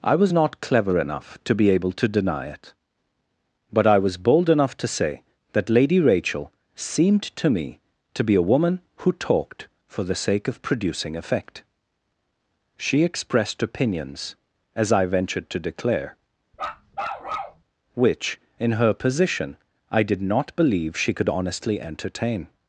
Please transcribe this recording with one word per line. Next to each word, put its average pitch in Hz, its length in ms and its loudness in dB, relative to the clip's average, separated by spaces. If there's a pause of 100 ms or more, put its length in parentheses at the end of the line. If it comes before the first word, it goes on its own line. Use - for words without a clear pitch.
I 107 120 2
was 185 180 4
not 165 300 2
clever 101 360 2
enough 71 460 -4
to 120 100 0
be 104 160 4
able 92 220 2
to - 160 -2
deny 95 400 -2
it. - 260 -16 (1000)
But 107 120 4
I 104 140 8
was 95 180 0
bold 139 320 4
enough 147 280 2
to - 100 -6
say 76 360 -4 (280)
that 107 180 0
Lady 139 300 4
Rachel 90 540 2 (220)
seemed 202 480 2 (120)
to - 140 0
me 78 320 -2 (320)
to - 100 -2
be 104 120 4
a 87 140 4
woman 170 320 2 (180)
who 180 120 2
talked - 560 -4 (220)
for 101 160 -6
the 90 100 -2
sake - 320 -2
of - 160 -8
producing 87 540 -4
effect. - 460 -6 (1120)
She - 260 0
expressed - 580 -2
opinions, 87 760 -4 (360)
as 110 200 0
I 98 120 4
ventured 92 440 -2
to 90 100 -6
declare, 80 560 -4 (1800)
which - 440 0 (180)
(in 117 160 -2
her 110 200 2
position) 131 640 -2 (340)
I 110 120 2
did 101 180 0
not 104 340 -2
believe 92 420 0
she - 160 -2
could 98 140 -2
honestly 92 540 -2
entertain. 95 680 -8 (220)